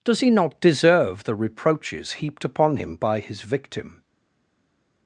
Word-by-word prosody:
Does 235 Hz, -3 st, +1 dB
he 255 Hz, -3 st, +5 dB
not 175 Hz, -, +2 dB
deserve 165 Hz, -, +4 dB
the 115 Hz, -, -3 dB
reproaches 115 Hz, +9 st, -3 dB
heaped 150 Hz, -1 st, -9 dB
upon 155 Hz, 0 st, +1 dB
him 90 Hz, -8 st, -7 dB
by 110 Hz, +5 st, -2 dB
his 105 Hz, +1 st, -11 dB
victim? 135 Hz, +6 st, -8 dB
140 Hz, 140 wpm, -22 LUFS, 110-160 Hz, -, he